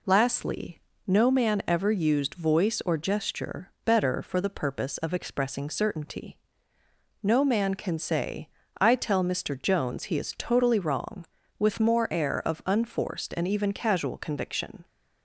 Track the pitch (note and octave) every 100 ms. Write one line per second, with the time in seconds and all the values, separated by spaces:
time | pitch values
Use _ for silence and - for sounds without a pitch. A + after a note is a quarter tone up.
0 | - G3 A#3+ - - - - - _ _
1 | - G3 B3 C4 A3+ G#3 - E3+ G3 G#3
2 | D#3 D3 C#3 - D#3+ D#3 G#3 - - D#3+
3 | F#3+ G#3 - - - - F#3 _ - A3+
4 | C3+ B2+ - F3+ G3 - C#3+ - C3 -
5 | D#3+ F3 - - C3+ - C#3+ - G#3 D#3
6 | D3 - - - _ _ _ _ _ _
7 | _ _ G3 A#3+ C#4+ A3 G3 G3 - E3
8 | - D#3 - - D#3 _ _ - G3+ B3+
9 | - F#3+ F3+ F3+ - C3+ - F#3 B2+ D3
10 | - D#3 - - - A#3+ A#3+ A3+ E3+ C3+
11 | - - E3+ _ _ _ G#3+ - A3 A#3
12 | A3+ E3+ C#3+ - - D#3+ - G#3 A#3 -
13 | A#2 - - - F3 G3+ G3+ G3+ A3+ F3+
14 | C3+ A2+ - C#3+ B2+ - - - - _
15 | _ _